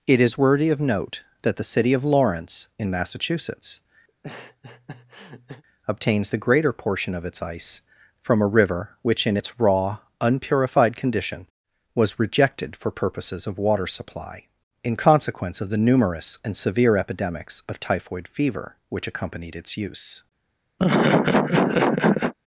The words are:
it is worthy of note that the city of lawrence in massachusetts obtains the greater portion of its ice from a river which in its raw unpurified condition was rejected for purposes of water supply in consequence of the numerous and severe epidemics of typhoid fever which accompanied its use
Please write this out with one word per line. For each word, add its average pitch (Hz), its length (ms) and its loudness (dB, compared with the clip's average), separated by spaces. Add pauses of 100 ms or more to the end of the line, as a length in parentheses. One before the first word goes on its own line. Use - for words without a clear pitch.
it 131 120 6
is 120 180 4
worthy 139 320 4
of 147 120 0
note 107 400 -2 (220)
that 107 140 -2
the 104 60 -4
city 120 300 2
of 131 100 0
lawrence 123 680 0 (100)
in 104 100 -2
massachusetts - 920 -6 (2000)
obtains 107 420 0
the - 80 -2
greater 131 340 2
portion - 440 -4
of 87 100 -8
its - 160 -6
ice 85 400 -6 (380)
from 107 240 2
a 104 40 2
river 101 440 2 (100)
which 113 240 0
in 104 120 2
its - 240 -4
raw 98 400 2 (220)
unpurified 131 760 2
condition 107 500 -4 (480)
was 110 240 2
rejected 117 560 0
for - 160 -6
purposes - 560 -4
of 98 120 -8
water 101 280 0
supply - 600 -8 (360)
in 117 140 -2
consequence 139 640 2
of 98 100 -6
the 107 60 -2
numerous 107 680 2
and 104 120 -4
severe 110 400 2
epidemics 92 720 -6
of - 100 -8
typhoid 90 480 -6
fever 127 500 -6 (120)
which 95 180 -6
accompanied 85 480 -8
its - 220 -8
use - 480 -6 (2250)